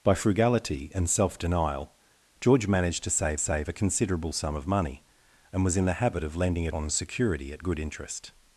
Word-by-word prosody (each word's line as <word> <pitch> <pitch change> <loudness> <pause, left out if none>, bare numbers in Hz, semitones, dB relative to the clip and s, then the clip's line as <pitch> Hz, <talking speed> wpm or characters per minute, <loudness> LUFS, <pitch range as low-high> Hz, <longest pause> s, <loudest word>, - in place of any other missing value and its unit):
By 100 - +6
frugality 110 - +2
and 90 -3 0
self - - +3
denial 80 -5 -2 0.5
George 125 -4 +5
managed 90 -4 +1
to - - -4
save 75 0 +2
save 75 -1 0
a 85 - -4
considerable 90 -3 0
sum 75 -2 -2
of 75 +2 -7
money, 95 -8 -1 0.5
and 95 0 +1
was 95 +1 +2
in 95 - +3
the 90 - +2
habit 105 -4 0
of 75 +1 -6
lending 90 -1 0
it 80 - -3
on 75 -1 -4
security 75 - -1
at 80 +3 -13
good 90 -4 -2
interest. 75 -2 -8
85 Hz, 195 wpm, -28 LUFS, 75-95 Hz, 0.5 s, By